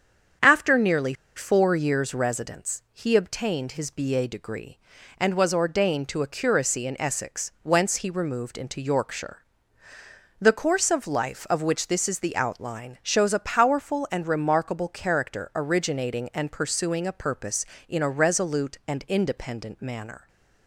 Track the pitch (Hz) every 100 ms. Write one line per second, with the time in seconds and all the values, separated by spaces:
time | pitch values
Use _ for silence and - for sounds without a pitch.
0 | _ _ _ _ 269 302 - 262 208 160
1 | 135 135 _ - - 196 190 170 147 139
2 | 135 127 120 120 113 90 - - _ -
3 | 233 220 175 - 233 156 127 156 147 -
4 | 139 131 127 107 - 110 - - _ -
5 | - - 190 185 185 170 170 202 196 147
6 | 139 156 139 - 254 190 127 127 123 131
7 | 143 - - - - _ 156 170 196 -
8 | 190 175 165 123 120 - 131 - 135 139
9 | 110 - - - _ _ _ _ - -
10 | - - _ _ 202 220 302 381 - 330
11 | 170 135 127 - - 160 160 156 - 175
12 | - 185 175 - 123 - 120 113 123 123
13 | - 220 208 202 - - 247 285 - 285
14 | 285 180 165 156 151 160 160 170 175 -
15 | 190 160 127 101 92 - 143 175 170 135
16 | 123 120 123 170 147 - 151 - 175 170
17 | 185 - 151 127 104 - - - - 165
18 | 147 139 160 180 175 147 139 - - 139
19 | - 196 175 - - 117 110 - 131 117
20 | 107 - _ _ _ _